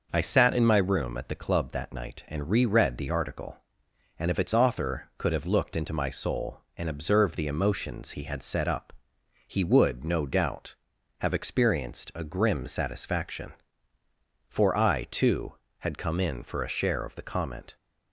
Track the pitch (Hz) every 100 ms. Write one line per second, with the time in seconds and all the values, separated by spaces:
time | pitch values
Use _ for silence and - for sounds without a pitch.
0 | _ 87 - 131 123 123 117 107 92 92
1 | 62 58 - - - 90 65 65 62 62
2 | 58 - - 78 73 113 123 110 78 60
3 | 69 82 78 - 50 - _ _ _ _
4 | _ _ 85 87 92 113 127 - 67 65
5 | - _ 92 80 80 101 - 82 78 80
6 | 69 - 87 62 57 - _ - 82 73
7 | - 104 98 76 76 73 101 98 73 57
8 | 55 - 71 71 - 87 80 71 - -
9 | _ _ _ _ _ 101 90 127 80 62
10 | 76 85 71 92 78 50 - - _ _
11 | _ _ 90 82 - - 120 80 60 58
12 | - - 78 90 110 78 64 - 67 62
13 | - 87 80 - - - _ _ _ _
14 | _ _ _ _ _ - 101 - 110 69
15 | - - 127 76 55 - _ _ 85 80
16 | 82 85 90 64 - 73 64 - 95 58
17 | 57 - - 92 76 58 - - _ _
18 | _